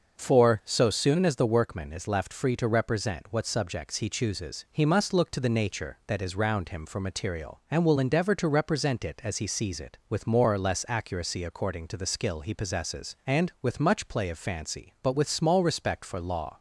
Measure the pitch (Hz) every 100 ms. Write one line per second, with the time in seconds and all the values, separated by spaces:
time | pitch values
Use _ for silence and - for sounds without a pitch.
0 | _ - - 131 117 110 - - 120 -
1 | 143 156 185 131 120 117 117 95 73 80
2 | - 101 - - 135 123 120 113 - 110
3 | - 87 - 113 - 117 92 85 78 -
4 | 110 - 113 92 78 - - - 151 190
5 | - 185 160 - 123 113 104 - 73 -
6 | - 101 95 95 107 107 85 82 80 104
7 | 95 - 104 82 73 - _ 156 165 139
8 | 131 151 185 202 170 143 - 151 147 120
9 | 85 - 110 - 104 - 104 82 69 -
10 | _ 107 - 113 123 101 95 92 - 117
11 | - 92 82 90 85 - 101 85 82 90
12 | 95 - 113 80 73 104 101 90 - -
13 | - - - 143 175 _ 127 - 156 214
14 | - 120 92 82 - 85 80 - - _
15 | 131 139 143 - 156 185 170 - - 87
16 | - 95 87 87 73 -